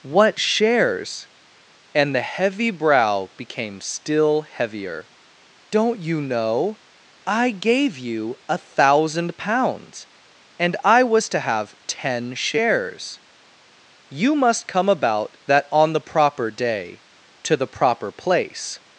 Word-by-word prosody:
"What 195 +8 +3
shares?" 240 - +1 0.7
And 145 -2 +2
the 125 - +2
heavy 195 - -1
brow 110 - +2
became 110 -5 -9
still 150 0 0
heavier. 110 -9 -7 0.6
"Don't 225 +1 +1
you 160 -2 -3
know? 125 - -2 0.5
I 240 +5 +2
gave 230 - +1
you 115 -3 -7
a - - -1
thousand 160 +5 +2
pounds, 245 +5 -3 0.5
and 175 +3 +1
I 245 +3 +7
was 225 -2 +2
to - - -1
have 105 -2 -3
ten 125 -3 -4
shares." 230 - -1 0.9
"You 235 - 0
must 240 -5 +2
come 185 +1 +1
about 110 - 0
that 140 0 +3
on 155 +1 +4
the 155 - 0
proper 145 -7 +1
day, 110 -5 -5 0.4
to - - +2
the - - -4
proper - - -1
place." - - -2
155 Hz, 120 wpm, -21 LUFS, -, 0.9 s, I